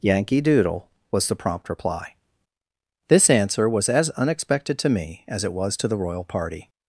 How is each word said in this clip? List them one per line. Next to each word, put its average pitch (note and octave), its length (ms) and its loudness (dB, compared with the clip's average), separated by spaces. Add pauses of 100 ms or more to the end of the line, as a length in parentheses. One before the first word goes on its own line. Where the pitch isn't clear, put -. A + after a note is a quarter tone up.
"Yankee G#2 400 2
Doodle," G#2 480 0 (220)
was G2 160 0
the A2 80 -2
prompt F2 340 -6
reply. E2+ 460 -6 (920)
This F3+ 220 6
answer G#2+ 380 2
was A2 220 0
as D3 200 2
unexpected C#3 720 -2
to D3+ 100 0
me E2 380 -2
as G2+ 160 -6
it F#2 80 -4
was F#2+ 240 -4
to - 120 -4
the G#2+ 100 0
royal F2+ 260 -4
party. E2 460 -6 (180)